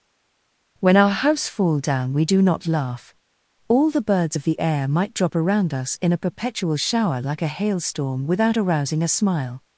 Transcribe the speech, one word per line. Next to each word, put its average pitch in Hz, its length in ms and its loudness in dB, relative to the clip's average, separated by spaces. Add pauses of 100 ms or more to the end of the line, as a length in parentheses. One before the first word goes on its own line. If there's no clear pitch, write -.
(800)
When 185 160 4
our 202 140 6
house 285 400 0
fall 165 300 0
down 131 340 -2
we 151 140 2
do 190 180 4
not 190 240 2
laugh. 135 480 -4 (540)
All 285 240 4
the 294 100 0
birds 175 360 0
of 147 100 -4
the 160 120 0
air 151 300 -2
might 165 260 -2
drop 180 220 -2
around 175 380 0
us 131 280 -6
in 175 120 2
a 170 40 0
perpetual 175 600 -4
shower 180 440 -2
like 139 200 -6
a 160 80 -2
hailstorm 147 760 -4
without 220 320 0
arousing 160 460 0
a 165 60 0
smile. 147 560 -2 (140)